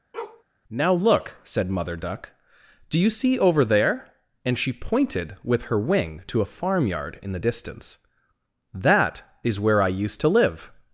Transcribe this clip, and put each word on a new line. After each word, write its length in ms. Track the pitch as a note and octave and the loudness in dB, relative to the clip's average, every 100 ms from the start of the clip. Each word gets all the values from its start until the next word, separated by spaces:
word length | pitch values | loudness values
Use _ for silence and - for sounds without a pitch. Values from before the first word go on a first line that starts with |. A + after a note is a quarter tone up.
| _ A4+ A4 - _ _ _ | _ -12 -12 -14 _ _ _
"Now 220 | A2 E3 | -4 0
look!" 440 | F3+ G#3 D3+ - - | 2 2 2 -2 -16
said 260 | - A2+ F#2 | -6 -4 -2
Mother 240 | F#2+ F2 | -2 -4
Duck. 380 | E2+ F2 F#2+ - _ _ _ _ _ - | -6 -8 -10 -12 _ _ _ _ _ -4
"Do 100 | E3 | 0
you 100 | G#3 | 2
see 300 | G#3+ B3+ C4 | 2 0 4
over 260 | F#3+ D#3 | 4 4
there?" 480 | A2+ G#2 B2 B3+ - _ _ _ | 4 4 4 -2 -10 _ _ _
and 140 | B2+ B2 | -4 -2
she 140 | - | -2
pointed 640 | B2 - A#3+ C#4 - D#2+ G2 | -6 -2 0 0 -2 -6 -10
with 260 | A#2+ A#2+ - | -2 -2 0
her 80 | G#2+ | -2
wing 440 | A#2 G3 E2 D#2 - | 2 0 -2 -8 -4
to 140 | A2+ | -2
a 120 | G2+ | -2
farmyard 680 | - F#3 F#3+ A#2 E2 D2 - | -4 -2 0 0 -2 -6 -10
in 80 | G2 | -8
the 80 | F#2 | -2
distance. 640 | A2+ - - - - - _ _ _ _ _ _ _ | -2 -2 -8 -10 -10 -12 _ _ _ _ _ _ _
"That 480 | F#2+ A#2 G3 F#2+ - - _ | -2 2 4 2 -4 -18 _
is 160 | A#2+ G2 | -4 0
where 240 | G#2+ G#2 | 2 4
I 60 | F#2+ | 2
used 320 | F#2+ G#2 - | 0 -4 0
to 80 | D#3 | 2
live." 420 | A3 F#3 D#2+ - - _ | 2 2 -2 -18 -20 _